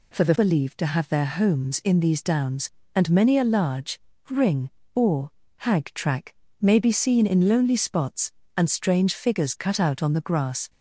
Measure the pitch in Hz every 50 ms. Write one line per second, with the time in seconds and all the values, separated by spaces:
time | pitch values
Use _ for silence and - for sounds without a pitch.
0 | _ _ - - 170 147 160 233 214 190 170 147 135 131 _ - - 147 147 165
1 | 156 _ 156 147 143 139 131 170 214 208 160 135 131 131 135 - _ 202 180 175
2 | 165 165 156 147 - - 165 147 139 131 131 135 - - - - - _ _ 196
3 | 175 156 170 185 220 247 277 277 254 233 220 208 180 139 131 135 139 - - _
4 | - - _ _ _ - 269 277 269 202 147 135 131 135 _ - - _ _ 247
5 | 240 208 160 135 139 151 _ _ - _ _ _ - 247 214 160 139 - _ -
6 | - 151 131 127 - - _ - - - _ _ 208 196 208 226 208 240 214 -
7 | - 254 247 233 220 196 185 180 180 196 220 247 254 247 254 226 - - - 175
8 | 139 131 _ - - - _ - - _ _ - 170 160 - - - 190 180 180
9 | 190 190 - - - 247 214 - 156 135 - _ - 190 202 - 185 156 135 -
10 | 156 147 151 160 - - 170 151 139 131 127 - - - _ _